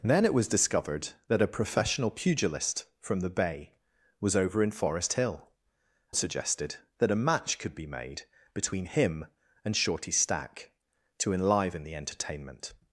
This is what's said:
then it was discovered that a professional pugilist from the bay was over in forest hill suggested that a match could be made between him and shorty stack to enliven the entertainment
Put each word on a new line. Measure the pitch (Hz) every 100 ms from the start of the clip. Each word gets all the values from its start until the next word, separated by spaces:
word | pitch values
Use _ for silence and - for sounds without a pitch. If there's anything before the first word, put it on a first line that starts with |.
then | 110 165
it | 214
was | 135 107
discovered | 101 - 90 78 73 - - _
that | 110
a | 104
professional | - 107 - 107 - 113
pugilist | - 185 147 95 76 - - - _
from | - 98
the | 92
bay | 90 87 73 78 _ _ _ _ _
was | 101 98
over | 95 107
in | 104
forest | 104 87 82 -
hill | - 123 78 - _ _ _ _ _ _
suggested | - 90 67 - - 73 - _ _
that | 110
a |
match | 104 139 156 - -
could | 87
be | 80 78
made | 67 64 71 - _ _
between | 104 - 95
him | 90 151 110 80 76 _ _ _
and | 107
shorty | 107 - 80 -
stack | - - 87 67 - - _ _ _ _ _
to | 110
enliven | 92 95 104 95 82
the | 76
entertainment | 78 76 - - 73 69 64 - - _